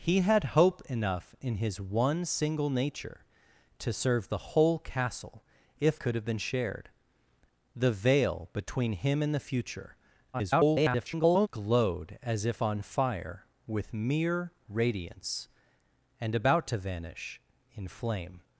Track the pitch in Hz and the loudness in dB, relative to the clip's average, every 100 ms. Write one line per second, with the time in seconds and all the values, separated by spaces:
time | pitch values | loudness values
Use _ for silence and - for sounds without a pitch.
0 | - 190 185 214 139 151 185 180 - 120 | 2 2 4 2 4 6 6 4 -6 -2
1 | 104 90 - - 131 104 110 98 98 107 | 0 -2 -6 -8 -6 -2 -2 -4 -4 0
2 | 127 165 175 - 151 156 147 127 143 - | 0 0 -4 -2 -2 -2 0 0 -2 -6
3 | - - _ _ _ _ _ _ - - | -14 -14 _ _ _ _ _ _ -6 -2
4 | 135 120 - 101 - 156 160 165 - 131 | 0 0 -2 -8 0 4 4 2 -4 -4
5 | 123 - - - _ _ _ _ 151 147 | -4 -6 -16 -20 _ _ _ _ 0 2
6 | 127 113 110 110 - 127 113 - - _ | -2 -2 -2 -4 -2 -4 -4 -6 -14 _
7 | _ _ _ _ _ _ _ 120 123 104 | _ _ _ _ _ _ _ 0 0 2
8 | 113 143 107 85 85 104 - 135 117 101 | 4 4 2 0 -6 -8 -4 -2 -2 0
9 | 139 143 147 147 - 127 - - - - | 0 0 0 -2 -2 -4 -4 -10 -14 -20
10 | _ _ _ 107 101 151 151 156 151 117 | _ _ _ -4 2 4 6 6 4 2
11 | - 160 160 180 208 113 101 120 107 85 | -2 2 4 4 2 -2 2 4 4 0
12 | 80 - 123 110 110 - 113 104 - - | -8 -10 -4 -2 -2 0 -2 -2 -4 -2
13 | 131 98 85 92 _ _ - 107 - 110 | -2 -2 -8 -12 _ _ -4 -4 -4 -4
14 | 117 151 165 175 175 _ - 104 120 104 | -2 0 0 -2 -6 _ -6 0 0 0
15 | 85 - - - - _ _ _ _ _ | -8 -10 -10 -10 -12 _ _ _ _ _
16 | _ _ 113 110 123 165 - 107 95 87 | _ _ -2 2 4 2 2 -4 -4 -6
17 | 82 - - - _ _ _ - 92 - | -8 -10 -14 -14 _ _ _ -12 -12 -6
18 | 117 101 85 90 _ | -4 -4 -6 -14 _